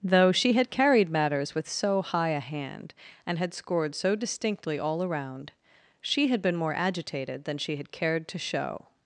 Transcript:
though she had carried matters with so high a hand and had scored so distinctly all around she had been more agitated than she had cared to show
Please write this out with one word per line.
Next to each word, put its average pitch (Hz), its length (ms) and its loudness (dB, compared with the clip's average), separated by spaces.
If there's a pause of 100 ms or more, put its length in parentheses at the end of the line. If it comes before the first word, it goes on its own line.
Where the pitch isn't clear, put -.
though 185 280 6
she 247 220 2
had 254 180 2
carried 254 380 4
matters 147 440 0
with 160 160 -4
so 196 320 0
high 165 280 0
a 151 100 0
hand 139 540 -8 (320)
and 175 120 -2
had 175 160 -2
scored 156 400 -2
so 190 220 0
distinctly 208 640 -4
all 160 240 -2
around 143 480 -6 (500)
she 285 260 0
had 247 140 2
been 175 140 2
more 160 180 0
agitated 147 680 -4
than 147 140 -4
she 151 180 -4
had 143 160 -10
cared 160 380 0
to 180 100 -8
show - 480 -4 (180)